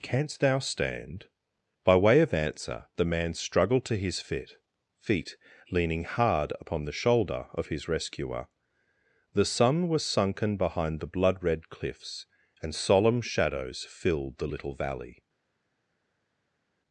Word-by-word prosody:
Canst 145 +5 -2
thou 135 -1 +4
stand?" 65 - -4 0.6
By 95 - +8
way 105 - +8
of 165 - +2
answer, 75 -2 -3
the 90 - +1
man 85 0 -1
struggled 130 +8 +2
to 115 - -1
his 95 -4 -2
feet - - -7 0.4
feet, - - -2 0.4
leaning 85 -2 0
hard 85 -7 +1
upon 80 -3 -5
the 75 - -6
shoulder 120 -1 +1
of - - -4
his - - -6
rescuer. - - -4 0.9
The 100 - +4
sun 135 - +3
was 155 -3 +1
sunken 105 +1 0
behind 80 -3 -1
the 80 - -7
blood 95 0 +1
red 80 -2 -1
cliffs, - - -9 0.3
and - - -7
solemn 115 +5 +4
shadows 65 - -2
filled 70 -3 -3
the - - -4
little 70 - -7
valley. 70 -3 -7
95 Hz, 135 wpm, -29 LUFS, 80-120 Hz, 0.9 s, By